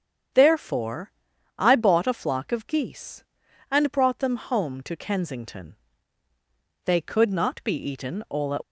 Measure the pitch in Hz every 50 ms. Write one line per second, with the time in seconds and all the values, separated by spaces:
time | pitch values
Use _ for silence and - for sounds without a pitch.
0 | _ _ _ _ _ _ _ 254 277 311 320 302 - - - 123 113 113 117 147
1 | 190 _ _ _ _ _ _ _ _ _ _ - 175 220 269 240 214 208 175 170
2 | 180 254 240 - - 160 131 131 139 - 240 226 - - - 311 262 151 127 -
3 | - - - - _ _ _ _ _ _ _ _ - _ 277 285 302 277 - 277
4 | 262 254 247 _ - 254 247 233 - - 254 220 175 143 131 131 131 - 170 -
5 | - - 208 190 175 - 135 123 117 - - 98 87 - 104 _ _ _ _ _
6 | _ _ _ _ _ _ _ _ _ _ _ _ _ _ _ _ _ - 180 175
7 | - - - 220 226 208 196 175 175 247 - - _ 226 165 143 92 143 135 -
8 | - 127 160 208 - _ - 147 147 139 143 - - _